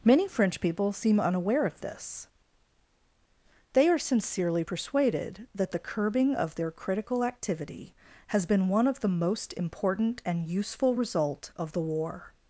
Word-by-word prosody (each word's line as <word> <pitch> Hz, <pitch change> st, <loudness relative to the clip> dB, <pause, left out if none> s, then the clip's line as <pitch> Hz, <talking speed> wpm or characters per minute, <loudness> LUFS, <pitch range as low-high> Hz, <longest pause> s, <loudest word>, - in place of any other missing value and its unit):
Many 270 Hz, -, +7 dB
French 205 Hz, -, +1 dB
people 200 Hz, +4 st, 0 dB
seem 215 Hz, 0 st, +3 dB
unaware 195 Hz, +9 st, +2 dB
of -, -, -4 dB
this. -, -, -9 dB, 1.5 s
They 265 Hz, +4 st, +7 dB
are 345 Hz, -2 st, +5 dB
sincerely 180 Hz, -10 st, 0 dB
persuaded 225 Hz, +3 st, -1 dB
that 195 Hz, -2 st, -2 dB
the 175 Hz, -, -1 dB
curbing 225 Hz, +9 st, +1 dB
of 165 Hz, -9 st, -2 dB
their 165 Hz, -1 st, -3 dB
critical 215 Hz, +8 st, -2 dB
activity 195 Hz, -11 st, -5 dB, 0.3 s
has 205 Hz, -4 st, +1 dB
been 195 Hz, -2 st, +3 dB
one 220 Hz, +7 st, +4 dB
of 275 Hz, 0 st, -1 dB
the 210 Hz, -, +1 dB
most 180 Hz, +3 st, -1 dB
important 200 Hz, +7 st, -1 dB
and 170 Hz, -2 st, -2 dB
useful 205 Hz, +8 st, 0 dB
result 175 Hz, -, -1 dB
of 165 Hz, -3 st, -6 dB
the 175 Hz, -, -2 dB
war. 160 Hz, 0 st, -4 dB
200 Hz, 150 wpm, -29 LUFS, 175-240 Hz, 1.5 s, Many